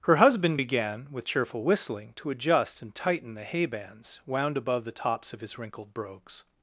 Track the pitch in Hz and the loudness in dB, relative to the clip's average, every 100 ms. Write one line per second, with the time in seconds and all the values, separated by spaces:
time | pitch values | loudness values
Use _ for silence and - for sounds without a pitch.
0 | - 156 247 233 170 151 123 127 107 107 | 6 8 8 8 2 2 0 0 0 -6
1 | 139 131 - 135 123 117 123 208 - 104 | -8 -8 -2 -2 0 0 2 2 0 -6
2 | 107 - 147 131 139 160 113 - 113 - | -8 -10 -8 -4 4 4 2 -6 -10 -4
3 | 185 170 123 107 104 170 165 110 98 110 | -2 -2 -4 -12 -6 -2 -2 -4 -10 -16
4 | - - - 131 143 139 123 123 113 - | -16 -16 -4 -2 0 -2 0 -2 -2 -4
5 | 127 113 - 107 107 - 110 - 107 113 | -2 -2 -6 -10 -12 -10 -12 -12 -10 -8
6 | 101 95 - - - _ | -8 -10 -14 -16 -16 _